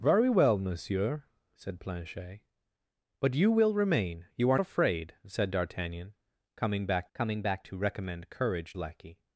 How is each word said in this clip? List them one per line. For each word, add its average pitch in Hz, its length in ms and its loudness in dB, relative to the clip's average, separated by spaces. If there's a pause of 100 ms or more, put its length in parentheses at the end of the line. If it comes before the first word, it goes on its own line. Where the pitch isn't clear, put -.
"Very 208 300 4
well, 143 260 6
monsieur," 98 680 -2 (280)
said 92 260 -10
Planchet. 90 600 -8 (800)
"But 131 160 0
you 190 160 4
will 220 240 4
remain; 107 500 0 (100)
you 120 140 2
are 131 80 4
afraid?" 98 560 0 (120)
said 98 240 -2
D'Artagnan, 90 640 -4 (400)
coming 101 320 -2
back 90 260 -2
coming 110 300 -4
back 98 220 -2
to 95 140 -12
recommend 92 500 -4
courage 92 480 -4
lackey. 85 460 -10 (140)